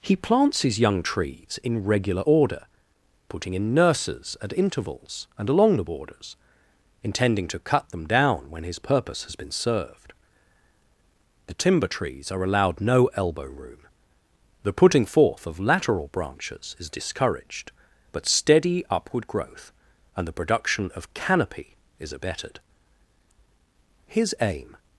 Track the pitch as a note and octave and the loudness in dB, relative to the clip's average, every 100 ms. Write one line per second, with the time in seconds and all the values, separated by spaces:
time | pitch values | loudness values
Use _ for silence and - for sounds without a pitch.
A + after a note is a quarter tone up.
0 | - F#3+ - A#3+ C#4+ - C3+ G#2 A2+ F#2+ | 0 0 2 4 4 2 -2 2 2 2
1 | E2 - D2 C2 - - B2 A#2 G2 G#2 | -2 -4 -4 -6 -14 -8 -4 -2 2 2
2 | F#2+ F#2 B2 D#3 C3+ - - _ _ _ | 2 0 4 4 4 0 -14 _ _ _
3 | _ _ _ - - F#2 G#2+ C#3 F3 D3+ | _ _ _ -10 -6 -2 0 4 4 2
4 | - A1+ - - G2+ - F#3+ C#3+ G2 C2+ | -4 -8 -12 -12 -6 0 0 -2 -6 -10
5 | - - - - G#2 D#3+ A3 D3+ E2+ D2+ | -14 -16 -14 -6 0 4 6 4 -2 -8
6 | - - - - _ _ _ _ _ _ | -10 -16 -20 -20 _ _ _ _ _ _
7 | A2 - B2 G#2 F2 F2+ - D3 - E2+ | -6 0 2 2 -2 -8 -2 -2 -2 -12
8 | D#2+ A#2+ C#3+ E2+ C2+ E2 E2+ E2+ - C3+ | 0 2 4 0 -6 -10 -10 -10 0 0
9 | - - - - - - A#2+ A2 D2 - | 0 -12 -12 -14 -10 -6 -2 -2 -4 -12
10 | - _ _ _ _ _ _ _ _ _ | -20 _ _ _ _ _ _ _ _ _
11 | _ _ _ _ - - F3+ F3+ F#2 - | _ _ _ _ -16 0 4 4 2 -2
12 | D#2 C2+ C#2+ F#2+ F#2 G2+ G2 E2+ G#2 B2+ | -8 -8 -8 -4 0 2 2 2 4 4
13 | B2 - F#2 D2+ C2+ C#2 B1+ - _ _ | 4 2 -2 -4 -12 -12 -16 -18 _ _
14 | _ _ _ _ _ _ G#2 - F3+ D3+ | _ _ _ _ _ _ -6 6 6 6
15 | G#2 D#3+ A#2+ - E2+ D#2+ G#2 F3 - F#2+ | 4 4 4 2 -12 -4 0 2 2 -2
16 | D2 F#2+ D2+ C#2 - - - - D#2+ - | -4 -6 -8 -10 -14 -14 -16 -14 -12 -10
17 | - - B2+ C2+ _ - - _ _ _ | -10 -2 -2 -2 _ -16 -16 _ _ _
18 | _ D#2 - - - D3+ F3 F3 - F2+ | _ -6 -2 0 6 4 4 -2 -2 -4
19 | - B2 - G#2 - - - _ _ _ | -2 -8 -4 -6 -6 -14 -20 _ _ _
20 | _ - E2 - E2+ A2+ - - F#2 - | _ -8 -6 -8 -4 -2 -2 -4 -6 -8
21 | - - - F#3 G#2+ - - _ _ _ | -14 -10 0 0 0 -6 -16 _ _ _
22 | D#2 C2 F#2 - - - _ _ _ _ | -14 -10 -8 -8 -12 -18 _ _ _ _
23 | _ _ _ _ _ _ _ _ _ _ | _ _ _ _ _ _ _ _ _ _
24 | _ A3 A3 - A2 D2+ - - _ | _ -2 0 0 -2 -2 -10 -20 _